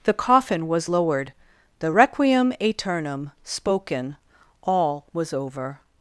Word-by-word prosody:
The 215 - +3
coffin 230 -8 +3
was 165 0 -1
lowered, 155 -6 0 0.5
the 160 0 -2
"Requiem 255 - +5
aeternam" 165 -9 -3
spoken 145 -9 -4 0.5
all 155 -6 0
was 165 -2 -4
over. 135 0 -7
165 Hz, 110 wpm, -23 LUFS, 145-205 Hz, 0.5 s, Requiem